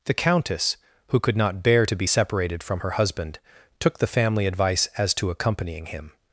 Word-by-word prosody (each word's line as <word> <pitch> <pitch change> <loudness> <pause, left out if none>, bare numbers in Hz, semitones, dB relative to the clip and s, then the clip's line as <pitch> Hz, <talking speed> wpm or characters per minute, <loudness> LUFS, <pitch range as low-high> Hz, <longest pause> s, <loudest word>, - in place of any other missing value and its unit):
The - - +1
countess, 170 -1 +1 0.3
who - - +2
could - - 0
not 100 -3 0
bear 115 +2 +5
to 105 - 0
be 95 - -3
separated 90 -4 0
from 100 -3 -5
her 95 0 -5
husband, 85 -7 -2 0.4
took - - 0
the - - +1
family 110 -4 +1
advice 95 -1 +1
as 100 -3 +2
to 95 - -1
accompanying 85 -4 -4
him. 75 -2 -12
95 Hz, 190 wpm, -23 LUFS, 90-110 Hz, 0.4 s, bear